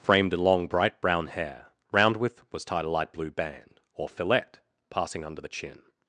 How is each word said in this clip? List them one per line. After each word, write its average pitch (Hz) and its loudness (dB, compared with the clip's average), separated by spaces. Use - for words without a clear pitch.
Framed 98 4
in 87 -2
long 90 4
bright 90 0
brown 87 0
hair, 76 -10
round 107 4
with 117 -4
was - -10
tied 85 -2
a 80 -4
light 78 -2
blue 80 -6
band 73 -8
or - -8
fillet, 98 0
passing 85 -4
under 78 -12
the 76 -14
chin. - -14